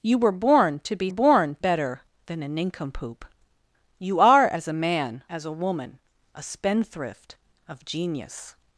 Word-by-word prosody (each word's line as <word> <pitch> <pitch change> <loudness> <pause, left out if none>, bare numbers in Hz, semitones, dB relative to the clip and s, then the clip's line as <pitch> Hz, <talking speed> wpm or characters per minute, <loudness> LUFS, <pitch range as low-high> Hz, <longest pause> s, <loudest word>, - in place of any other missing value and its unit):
You 235 +3 +3
were 235 -3 +3
born 200 - +3
to 215 - -4
be 190 -1 -4
born 190 - +3
better 150 -8 -2 0.2
than 165 -3 -9
a 140 - -9
nincompoop; 150 -7 -8 0.7
you 185 -1 -4
are 265 +2 +8
as 165 -1 -6
a 160 - -5
man 155 -7 -3
as 165 -2 -10
a 160 - -8
woman 160 -6 -6 0.3
a 150 - -16
spendthrift 175 - -5 0.3
of - - -16
genius." 160 -3 -8
165 Hz, 150 wpm, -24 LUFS, 145-195 Hz, 0.7 s, are